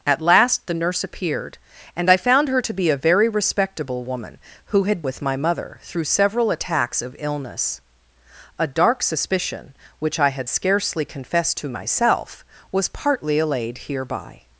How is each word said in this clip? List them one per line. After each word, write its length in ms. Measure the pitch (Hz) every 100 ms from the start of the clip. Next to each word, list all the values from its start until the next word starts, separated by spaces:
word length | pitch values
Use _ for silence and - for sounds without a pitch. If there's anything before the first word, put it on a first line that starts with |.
At 160 | - 135
last 460 | 160 185 247 - -
the 60 |
nurse 300 | 165 170 180
appeared, 540 | 185 - 175 131 127 - _ - -
and 140 | - 175
I 80 | 185
found 320 | 247 262 294
her 120 | 262
to 120 | 247
be 160 | 185 170
a 80 | 139
very 320 | 160 185 226
respectable 760 | 208 - - 190 - 135 127
woman, 360 | 123 127 90 - - -
who 180 | _ 202
had 200 | 196 190
with 200 | 143 -
my 140 | 139 135
mother, 420 | 156 156 85 -
through 220 | - 175
several 460 | 156 - 202 214 226
attacks 500 | 160 - 160 120 -
of 160 | 127 143
illness. 640 | 147 147 131 98 - - _ _ _ _ _ - - -
A 80 | 160
dark 360 | 147 185 262
suspicion, 760 | - 151 - 185 - 98 - - - _
which 180 | 156 156
I 120 | 143
had 200 | 135 127
scarcely 560 | - 180 196 - 165
confessed 540 | 151 143 131 170 160 -
to 120 | 143
myself, 760 | 110 95 - 233 - - - - - -
was 160 | 190 190
partly 500 | - 285 277 151 151
allayed 420 | 156 131 117 123
hereby. 680 | - 135 127 117 76 55 _